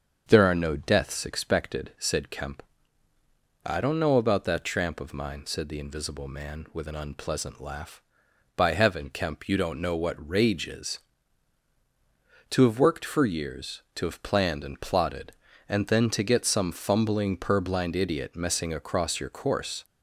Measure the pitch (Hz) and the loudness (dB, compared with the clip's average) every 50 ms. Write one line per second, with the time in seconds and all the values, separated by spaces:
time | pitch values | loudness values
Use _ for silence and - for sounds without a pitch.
0 | _ _ _ _ _ - 110 110 98 92 87 85 85 80 76 73 - - 107 95 | _ _ _ _ _ 8 8 10 10 8 4 2 0 0 -2 -4 2 2 2 2
1 | - - - - - - - - - _ 98 87 - - - 64 - - - _ | 2 0 -8 -8 -8 -8 -8 -10 0 _ 0 0 0 -2 -8 -8 -8 -10 -12 _
2 | - - - 78 73 - - - 69 69 69 - - _ _ _ _ _ _ _ | -4 -2 -2 -2 -4 -6 -10 -10 -8 -8 -10 -12 -18 _ _ _ _ _ _ _
3 | _ _ _ _ _ _ _ _ _ _ _ _ _ - - 87 98 135 156 160 | _ _ _ _ _ _ _ _ _ _ _ _ _ -4 -4 -2 -2 -2 0 0
4 | 160 151 139 123 113 117 101 95 - 92 85 82 _ - - - 90 85 76 - | 2 4 4 4 4 4 2 2 0 -2 -4 -2 _ -4 -2 -2 -2 -2 -4 -8
5 | 73 73 - 69 71 71 69 71 - - - 82 80 78 78 73 73 71 71 78 | -12 -10 -8 -8 -8 -8 -8 -10 -10 -8 -6 -6 -6 -6 -8 -8 -8 -8 -8 -8
6 | 76 - 73 71 69 67 69 73 73 73 76 78 78 - - 82 73 76 78 76 | -8 -8 -8 -8 -10 -10 -10 -10 -10 -10 -10 -12 -12 -10 -10 -10 -8 -8 -8 -8
7 | 76 73 71 - - - 78 73 - 73 - - 64 71 71 73 - - - - | -8 -8 -10 -8 -6 -6 -4 -4 -6 -10 -12 -12 -12 -10 -10 -10 -12 -14 -18 -20
8 | _ _ _ _ _ _ _ _ _ _ _ - 90 85 82 92 110 107 90 80 | _ _ _ _ _ _ _ _ _ _ _ 2 2 2 4 4 4 4 4 0
9 | 73 69 - - 90 80 76 _ - - 98 92 90 82 78 80 87 90 85 82 | -10 -10 -6 -6 -6 -6 -6 _ -4 -2 0 0 0 -2 -2 -4 -2 -2 -2 0
10 | 85 85 - - 80 76 90 101 120 113 98 78 - - - 82 85 - - - | -2 -2 -4 -6 -10 -2 2 4 4 4 2 0 -6 -10 -10 -12 -10 -10 -10 -10
11 | _ _ _ _ _ _ _ _ _ _ _ _ _ _ _ _ _ _ _ _ | _ _ _ _ _ _ _ _ _ _ _ _ _ _ _ _ _ _ _ _
12 | _ _ _ _ _ _ _ _ _ _ - - 131 120 107 120 143 165 165 - | _ _ _ _ _ _ _ _ _ _ 4 6 6 6 6 4 4 4 4 0
13 | - - - 160 139 107 85 78 71 65 64 65 - - - - _ _ _ - | -12 -4 2 2 2 2 2 -2 -4 -6 -8 -10 -12 -12 -14 -14 _ _ _ -4
14 | 95 82 - - - - - 101 95 87 76 71 - - 67 - - - - 92 | -4 -4 -4 -8 -4 0 2 2 4 2 0 -4 -8 -10 -10 -12 -6 0 2 2
15 | 82 73 65 64 - - - _ _ _ - - _ - 104 104 101 - 110 113 | 2 2 -4 -10 -14 -16 -20 _ _ _ -20 -20 _ -2 -2 -2 2 4 4 4
16 | 120 113 - - 104 98 123 113 - - - 110 92 87 - - - - 101 110 | 4 2 2 -2 2 2 2 2 2 2 0 2 0 0 -4 -6 0 2 2 4
17 | 113 107 104 107 104 98 95 - - - 101 101 90 92 92 92 90 87 82 90 | 4 2 0 0 0 -2 -2 -2 0 2 2 2 2 0 -2 -2 -2 -2 0 0
18 | 95 87 82 69 64 - _ 85 85 87 - - 90 82 80 73 _ - - 92 | 0 0 -2 -4 -4 -8 _ -6 -4 -2 -2 -2 -2 -4 -6 -6 _ -2 -2 0
19 | 85 - - - 71 - - - - 139 123 - - - - - - _ _ _ | 0 0 -4 -6 -6 -10 -10 -6 -4 -2 -2 -2 -4 -8 -12 -12 -14 _ _ _